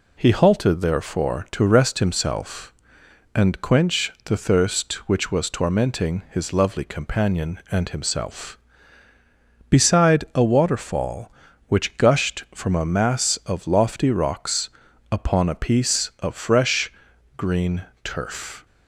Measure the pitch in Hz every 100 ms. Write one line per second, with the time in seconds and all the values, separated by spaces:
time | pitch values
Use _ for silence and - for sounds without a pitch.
0 | _ _ 123 107 185 208 101 85 87 76
1 | - 92 69 64 - - 101 113 131 -
2 | 90 - 78 55 - - - _ _ _
3 | _ _ _ - 95 87 - 127 175 -
4 | - - - 104 - 92 92 - - -
5 | - 95 - 92 - - 87 95 127 -
6 | 82 90 - 92 - 90 95 80 69 -
7 | 78 113 104 87 80 87 - 95 87 76
8 | - - 55 - - - _ _ _ -
9 | _ _ _ _ _ _ _ 139 - 175
10 | 170 160 - 135 117 123 170 117 - 71
11 | 62 60 117 _ - _ _ 101 - -
12 | 117 139 - - - - - 87 82 92
13 | 113 123 - - - 87 - 92 113 -
14 | 135 101 73 - - - - _ _ _
15 | _ 107 - 92 87 80 - 120 123 -
16 | - _ 82 - - 117 127 - - _
17 | _ _ _ - 95 90 90 87 - _
18 | - - 65 - - - _ _